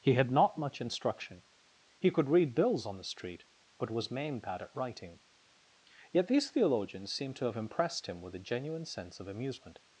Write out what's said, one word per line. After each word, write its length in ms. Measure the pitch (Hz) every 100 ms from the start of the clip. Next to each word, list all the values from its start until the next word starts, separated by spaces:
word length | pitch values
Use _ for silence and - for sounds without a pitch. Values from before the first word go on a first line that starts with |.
He 140 | -
had 160 | 123 123
not 260 | 135 196 -
much 240 | 143 -
instruction; 600 | 120 - 120 - - 92 _ _ _ _ _ _
he 100 | 180
could 180 | 175 139
'read 280 | 170 156
bills 320 | 120 226 175 110
on 100 | 95
the 60 |
street,' 420 | 90 - 90 87 - _ _ _
but 140 | 110
was 180 | 113 110
'main 300 | 127 151 127
bad 240 | 101 92
at 120 | 90
writing'; 440 | - 127 113 87 82 _ _ _ _ _ _ _ - -
yet 160 | 170 185
these 220 | 277 277
theologians 640 | 285 185 117 95 95 101
seem 220 | - 135
to 100 | 127
have 100 | 123
impressed 520 | 110 107 - 170 - -
him 120 | 87
with 140 | 90
a 60 | 87
genuine 460 | 95 120 143 160
sense 340 | 165 - 90 -
of 80 | 95
amusement. 500 | 101 135 120 - 85 _ _